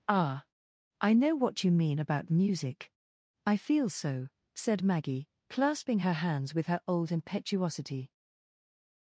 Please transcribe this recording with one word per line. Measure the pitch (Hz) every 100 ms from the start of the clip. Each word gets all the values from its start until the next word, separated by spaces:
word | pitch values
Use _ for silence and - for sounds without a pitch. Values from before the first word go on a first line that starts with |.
| -
"Ah! | 202 151 135 _ _ _ _ _ _
I | 208
know | 226 285
what | 311 247 -
you | 185
mean | 170 160 147
about | 147 147 -
music; | 165 196 180 135 - - _ _ _ _ _
I | -
feel | 208 - 302 240
so," | - 151 131 131 _ _
said | - - 208
Maggie, | 190 170 147 131 143 _ _
clasping | - 277 302 - 214
her | 185
hands | 160 175 143 135
with | 160 160
her | 175 -
old | 175 165
impetuosity. | 165 - 196 - 196 175 - 143 135 131 _ _ _ _ _ _ _ _ _